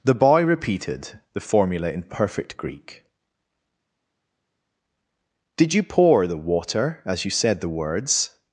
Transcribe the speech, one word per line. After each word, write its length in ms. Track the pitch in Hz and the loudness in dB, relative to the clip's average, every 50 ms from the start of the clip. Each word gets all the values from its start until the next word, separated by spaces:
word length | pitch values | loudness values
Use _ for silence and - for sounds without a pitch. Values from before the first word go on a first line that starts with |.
| _ | _
The 120 | 127 131 | 2 4
boy 280 | 107 135 135 151 165 170 | 6 6 6 6 6 4
repeated 760 | 165 170 165 - 123 98 90 - - 69 67 67 - - - _ _ _ | 2 0 0 0 -2 -2 -2 -4 -6 -8 -8 -10 -16 -20 -20 _ _ _
the 40 | 101 | -10
formula 520 | - - - 104 98 92 90 85 85 85 | -4 2 4 4 4 4 0 -2 -2 -4
in 100 | 73 87 | -4 -6
perfect 560 | 87 - - - 107 95 - - - - - | -10 -10 -2 -2 -2 -2 -2 -6 -8 -8 -10
Greek. 480 | - - 69 67 71 _ - - - _ _ _ _ _ _ _ _ _ _ _ _ _ _ _ _ _ _ _ _ _ _ _ _ _ _ _ _ _ _ _ _ _ _ _ _ _ _ _ _ _ _ _ _ _ _ _ _ _ _ _ | -8 -8 -8 -8 -12 _ -20 -20 -20 _ _ _ _ _ _ _ _ _ _ _ _ _ _ _ _ _ _ _ _ _ _ _ _ _ _ _ _ _ _ _ _ _ _ _ _ _ _ _ _ _ _ _ _ _ _ _ _ _ _ _
"Did 180 | - 165 156 170 | 0 0 2 2
you 80 | 208 | -4
pour 460 | 190 - - - 180 170 147 104 92 | -4 -2 2 4 4 6 6 4 2
the 100 | 87 85 | 0 -4
water 640 | 78 78 82 87 85 85 - - 107 120 156 160 - _ | -6 -4 -2 -2 -2 -2 -4 -4 -2 -2 -4 -6 -8 _
as 180 | 92 92 87 - | -6 -6 -4 -4
you 80 | 98 | -6
said 300 | - - - 113 104 85 | -4 -2 0 0 0 0
the 80 | 92 85 | -4 -6
words?" 640 | 80 80 78 76 80 98 131 135 - - - - _ _ _ _ | -4 -4 -4 -4 -4 -4 -2 -2 -2 -2 -4 -6 _ _ _ _